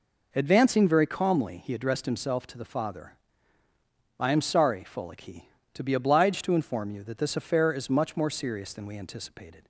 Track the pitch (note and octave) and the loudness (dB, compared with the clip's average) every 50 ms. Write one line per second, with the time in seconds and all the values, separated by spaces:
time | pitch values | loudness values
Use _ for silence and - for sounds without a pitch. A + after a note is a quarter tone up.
0 | _ _ _ _ _ _ _ C3+ C#3 C#3+ F#3 A3 C4 B3 - A3 G#3 E3+ D#3+ D#3 | _ _ _ _ _ _ _ -4 2 4 6 6 6 6 6 4 4 6 6 4
1 | D#3 D3 - - F#3+ F#3+ F#3 D3+ A2 F2+ F2+ E2+ - - B2 A2 B2 C3 C3 - | 4 2 0 -2 0 2 2 2 0 -2 -8 -10 -8 -6 -6 -2 -2 -2 -2 -2
2 | - - A#2+ G#2 - C#3+ B2+ B2+ - - - A#2+ A#2 - - C3 A2 G#2 F2+ E2+ | -2 -4 -4 -4 -2 -4 -4 -4 -4 -8 -14 -14 -14 -8 -6 -6 -6 -6 -8 -10
3 | - - - _ _ _ _ _ _ _ _ _ _ _ _ _ _ _ _ _ | -16 -18 -20 _ _ _ _ _ _ _ _ _ _ _ _ _ _ _ _ _
4 | _ _ _ - B2+ B2+ C#3+ D#3 - - - F3 D#3 C3 A2 F#2 E2+ - - - | _ _ _ -4 0 2 2 2 0 2 4 4 4 4 2 -2 -10 -10 -10 -10
5 | F#2 E2+ D#2+ - - - F2+ E2+ - _ _ _ _ _ _ - C3+ C3 C3+ C3 | -10 -10 -12 -14 -16 -16 -16 -16 -20 _ _ _ _ _ _ -8 -2 -2 -2 0
6 | B2 C3+ D3 D#3 F3+ G3+ F3+ - - - F3+ E3 D3 - B2+ A2 G#2 G2+ G#2 G2+ | 4 4 6 6 6 4 2 -2 -2 0 0 0 0 -2 -6 -6 -6 -6 -8 -10
7 | G2+ A2 A2+ - D3+ D3 - D3+ - - E3+ D#3+ D#3+ D#3+ D3 C3+ B2+ - C3+ C#3+ | -10 -12 -6 -4 -4 -4 -4 -6 -4 0 2 2 2 2 0 -4 -4 0 0 0
8 | D#3+ - - F3+ D3+ D3+ - - - B2+ A2+ G2+ G2 - - - G#2 G2+ G#2 G#2 | 0 0 -2 -4 -4 -2 -4 -4 -6 -4 -4 -6 -8 -10 -12 -12 -12 -10 -10 -12
9 | F#2+ - - A2 - - _ - F#2+ E2 E2 E2+ D#2 | -12 -12 -12 -14 -14 -14 _ -18 -20 -18 -20 -20 _